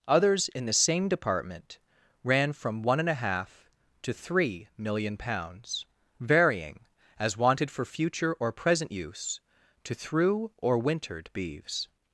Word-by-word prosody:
Others 195 -2 +5
in 130 -2 -7
the 110 - -2
same 170 - +5
department 90 - -3 0.5
ran 135 +3 +4
from 115 -6 -5
one 125 +5 +3
and 160 - 0
a 155 -6 0
half 95 -4 -4 0.3
to - - -4
three 140 - -1
million 105 -1 -3
pounds, 100 -2 -5 0.3
varying, 125 - +3 0.3
as 110 0 -1
wanted 130 +5 +4
for 135 -3 -5
future 165 +2 -1
or 115 -6 -2
present 165 -1 +1
use, 95 -3 -6 0.4
to - - -5
through 205 +7 0
or 125 0 +2
wintered 125 - -3
beeves. 85 -6 -5
125 Hz, 140 wpm, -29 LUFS, 105-160 Hz, 0.5 s, Others